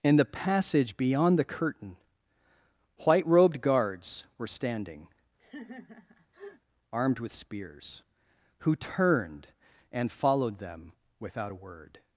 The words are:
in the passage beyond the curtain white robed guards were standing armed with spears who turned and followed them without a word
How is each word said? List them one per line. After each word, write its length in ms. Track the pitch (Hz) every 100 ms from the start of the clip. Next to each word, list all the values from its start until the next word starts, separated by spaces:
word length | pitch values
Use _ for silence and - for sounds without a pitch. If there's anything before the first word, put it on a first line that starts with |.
in 120 | 143
the 100 | 147
passage 720 | 131 - 185 196 - 151 120 -
beyond 400 | 127 135 170 175
the 60 |
curtain 520 | - - 160 - 98 90 _ _ _ _ _ _ _ _ _ _
white 220 | - 170 165
robed 340 | 170 185 143
guards 640 | 139 131 107 92 - - - -
were 80 | 113
standing 600 | - 123 113 92 76 80 _ _ _ _ 285 220 254 170 220 _ _ _ _ 403 - _ _ _
armed 300 | 113 131 120
with 120 | 117
spears 680 | - - 104 90 73 - - _ _ _ _ _ _
who 160 | 160
turned 720 | 156 - - 185 143 87 73 - _ _ _ _
and 180 | 123 120
followed 480 | - 139 139 120 98
them 320 | 92 82 82 _ _ _
without 320 | 104 117 104
a 100 | 95
word 380 | 95 82 76 - _